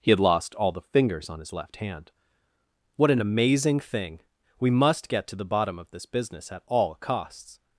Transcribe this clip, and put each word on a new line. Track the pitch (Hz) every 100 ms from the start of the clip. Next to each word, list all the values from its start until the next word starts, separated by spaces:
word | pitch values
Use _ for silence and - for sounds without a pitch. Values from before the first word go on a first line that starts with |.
"He | -
had | 98
lost | 98 85 - -
all | 98
the | 90
fingers | _ 143 127 82 -
on | 80
his | 78
left | 87 76 -
hand. | 104 82 82 _ _ _ _ _ _ _ _ -
What | 147
an | 131
amazing | 104 110 123 139 147 143
thing! | - 110 87 80 _ _ _ _
We | 127
must | 123 143 160 -
get | 110 -
to | 98
the | 92
bottom | 104 104 87
of | 82
this | 90 -
business | 123 113 82 -
at | 92 _
all | 123 92 78
costs." | - 120 82 - - - _